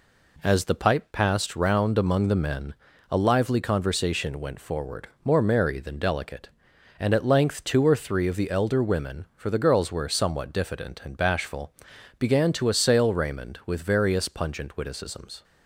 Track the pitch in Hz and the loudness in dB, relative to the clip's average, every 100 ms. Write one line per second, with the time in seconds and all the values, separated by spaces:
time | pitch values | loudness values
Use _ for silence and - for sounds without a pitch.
0 | _ _ _ - 101 95 - 92 107 135 | _ _ _ -6 2 2 2 0 2 2
1 | _ - 101 101 - - 90 104 107 110 | _ 0 2 2 -2 0 2 2 2 2
2 | 92 92 101 101 76 69 71 - _ _ | 2 2 2 2 0 -4 -8 -14 _ _
3 | _ 95 104 127 120 120 - 101 92 - | _ 0 4 2 2 0 0 0 0 0
4 | 87 87 78 73 71 - - 76 67 - | -2 -2 -6 -6 -10 -12 -8 -6 -6 -12
5 | - _ 135 156 107 117 82 69 67 71 | -16 _ 0 2 4 2 2 -2 -10 -4
6 | 92 76 67 65 - _ _ _ - - | -2 -2 -6 -14 -16 _ _ _ -20 -4
7 | 101 107 123 139 147 - - 131 147 151 | 0 2 4 4 4 -2 0 4 4 2
8 | - 95 90 92 98 92 110 131 110 90 | 0 0 0 0 -2 0 0 0 0 0
9 | 67 69 95 _ 107 113 160 113 85 85 | -2 -12 -16 _ -4 0 4 4 2 -4
10 | 73 - 95 73 64 80 90 - - - | -4 -2 0 -2 -4 -4 -4 -6 -10 -12
11 | 71 67 90 87 - 69 71 _ - - | -14 -2 0 0 -4 -10 -12 _ -20 -20
12 | - _ 120 135 165 - 123 104 - 117 | -20 _ 2 4 2 2 0 2 4 4
13 | 117 90 76 67 60 69 - 87 82 104 | 4 2 -2 -4 -10 -12 -6 -6 0 2
14 | 101 92 - - 80 73 71 - 71 67 | 2 0 -2 -6 -6 -6 -10 -8 -10 -10
15 | - - - - _ _ | -12 -14 -16 -20 _ _